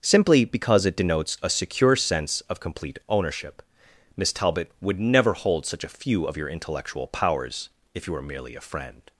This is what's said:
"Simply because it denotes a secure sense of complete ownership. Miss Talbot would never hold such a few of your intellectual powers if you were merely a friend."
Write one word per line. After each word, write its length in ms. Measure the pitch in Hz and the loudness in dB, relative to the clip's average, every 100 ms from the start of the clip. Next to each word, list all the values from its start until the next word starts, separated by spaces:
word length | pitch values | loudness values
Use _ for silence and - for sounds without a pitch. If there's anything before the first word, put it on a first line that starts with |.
"Simply 440 | - - 190 147 | 6 4 8 6
because 400 | 113 113 - 104 | 6 0 4 4
it 120 | 95 | 4
denotes 420 | 87 90 80 78 - | 2 2 2 -2 -6
a 60 | 92 | -4
secure 460 | - 90 - 131 | -4 -4 2 4
sense 460 | 131 - 80 73 - - | 4 2 -2 -2 -6 -6
of 100 | - | -8
complete 400 | 90 - 71 - - | -8 -8 -10 -12 -2
ownership. 520 | 104 82 - 73 - _ _ _ _ _ | 0 0 -6 -12 -18 _ _ _ _ _
Miss 160 | - 92 | -4 -4
Talbot 380 | - 92 85 82 _ | 2 0 0 -6 _
would 180 | 95 95 | -4 -2
never 340 | 113 131 117 | 2 4 4
hold 320 | 92 101 80 | 0 0 0
such 180 | - - | -2 -8
a 60 | 82 | -10
few 360 | - 139 104 | -8 -2 0
of 140 | 80 76 | 0 -4
your 140 | 76 | -8
intellectual 580 | 82 - 73 - - 64 | -8 -8 -8 -8 -8 -8
powers 640 | - 92 73 64 - - _ _ | -2 -2 -2 -6 -10 -14 _ _
if 120 | - - | -12 -8
you 60 | |
were 80 | 76 | -8
merely 340 | 71 67 62 60 | -8 -10 -12 -14
a 60 | |
friend." 480 | - 73 64 55 _ | -10 -10 -10 -16 _